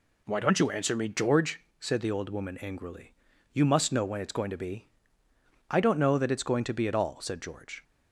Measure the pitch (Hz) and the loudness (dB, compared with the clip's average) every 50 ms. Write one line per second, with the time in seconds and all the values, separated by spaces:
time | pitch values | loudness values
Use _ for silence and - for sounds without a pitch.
0 | _ _ _ _ _ - 104 104 117 147 190 - 165 117 101 104 98 - 120 113 | _ _ _ _ _ -6 -4 0 4 2 4 4 2 2 2 -2 -2 -2 0 0
1 | 110 107 101 - 110 117 139 160 160 156 - - _ _ _ _ - - 131 117 | -2 -2 -2 0 2 4 4 4 4 0 -6 -12 _ _ _ _ -4 -2 -2 0
2 | 113 110 104 98 101 98 101 104 98 92 92 - 101 98 95 90 87 87 85 - | 0 -2 -2 -2 -4 -4 -6 -6 -6 -6 -8 -8 -8 -8 -8 -8 -10 -12 -12 -12
3 | - - _ _ _ _ _ _ _ _ _ 135 147 139 139 151 - - 135 120 | -18 -20 _ _ _ _ _ _ _ _ _ 2 4 4 4 4 4 2 0 0
4 | 104 98 104 101 95 - - - 104 98 95 87 95 90 95 110 _ _ _ _ | 0 0 -2 -6 -6 -4 -4 -4 -2 -2 -4 -6 -6 -6 -6 -10 _ _ _ _
5 | _ _ _ _ _ _ _ _ _ _ _ _ _ _ - 170 185 226 196 151 | _ _ _ _ _ _ _ _ _ _ _ _ _ _ 0 2 4 4 2 4
6 | 143 139 143 139 131 127 131 127 - - 123 120 117 - 117 113 113 104 98 110 | 4 4 4 4 2 0 0 -2 0 0 0 0 0 -2 -2 0 0 0 2 0
7 | 98 76 67 - - - 95 85 - 87 76 73 - - - - _ _ _ _ | 0 0 -2 -8 -8 -8 -8 -8 -8 -12 -12 -14 -16 -16 -16 -16 _ _ _ _
8 | _ _ | _ _